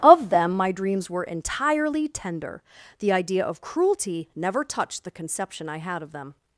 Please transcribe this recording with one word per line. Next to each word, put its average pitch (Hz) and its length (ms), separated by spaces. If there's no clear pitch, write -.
Of 302 280
them 170 220
my 190 200
dreams 190 400
were 180 120
entirely 302 840
tender; 170 560
the 202 100
idea 185 340
of - 160
cruelty 247 720
never 190 280
touched - 400
the - 80
conception 160 580
I 156 80
had 170 240
of 156 140
them. 143 220